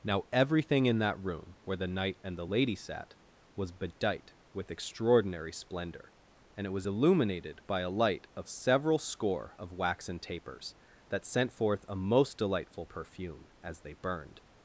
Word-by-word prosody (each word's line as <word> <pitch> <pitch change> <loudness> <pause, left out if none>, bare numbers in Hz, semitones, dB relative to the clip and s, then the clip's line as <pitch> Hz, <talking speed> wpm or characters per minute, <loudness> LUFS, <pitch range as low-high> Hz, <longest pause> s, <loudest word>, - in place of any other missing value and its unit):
Now 100 -2 +1
everything 140 0 +5
in 120 -2 +5
that 105 -2 +1
room 95 -1 -7
where 95 0 -3
the 95 0 -2
knight 95 +1 -2
and 95 -2 -7
the 85 0 -7
lady 110 +3 +2
sat - - -10 0.4
was 95 -3 -4
bedight 90 -2 -3 0.2
with - - -8
extraordinary 100 -9 +2
splendor, 85 0 -9 0.4
and 100 - -5
it - - -5
was 100 +1 -4
illuminated 110 - +3
by 95 -2 -1
a 90 - -2
light 110 +5 +2
of - - -9
several 150 +5 +3
score 105 -9 -2
of 90 - -12
waxen 90 -1 -2
tapers 85 -1 -9 0.3
that - - -3
sent 125 -1 +2
forth 105 -3 0
a 100 - -6
most 120 +9 +4
delightful 100 -4 -2
perfume 90 -4 -11 0.2
as - - -10
they - - -13
burned. 90 -4 -7
95 Hz, 165 wpm, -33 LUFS, 90-115 Hz, 0.4 s, everything